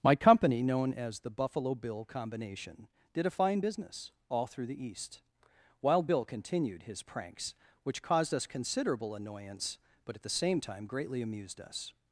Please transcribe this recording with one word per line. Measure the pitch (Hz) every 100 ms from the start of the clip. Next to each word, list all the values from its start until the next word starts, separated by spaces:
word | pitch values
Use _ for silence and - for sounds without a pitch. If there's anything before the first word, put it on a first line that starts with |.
My | 135
company, | 143 220 226 160 120
known | 127 131 131
as | 131 120 104
the | 120
"Buffalo | 107 135 151 131
Bill | 123 117 107
Combination," | 113 135 110 110 110 98 - 78 - _ _
did | - 175
a |
fine | - 190 202
business, | 202 220 - - - _ _
all | 120 123
through | - 120
the | 143
East. | 127 90 - - _ _ _ _ _ _
Wild | 139 175 165
Bill | 156
continued | 110 117 - 180 135 87
his | 113 98
pranks, | - 123 87 - - - _ _
which | 139 -
caused | - 165 160
us | 139 -
considerable | - 123 254 254 120 110 104
annoyance, | 104 101 101 98 - - _ _ -
but | 104
at |
the | 104
same | - 175 175
time | - 98 104
greatly | 131 147 127
amused | 113 104 95 -
us. | - - - _ _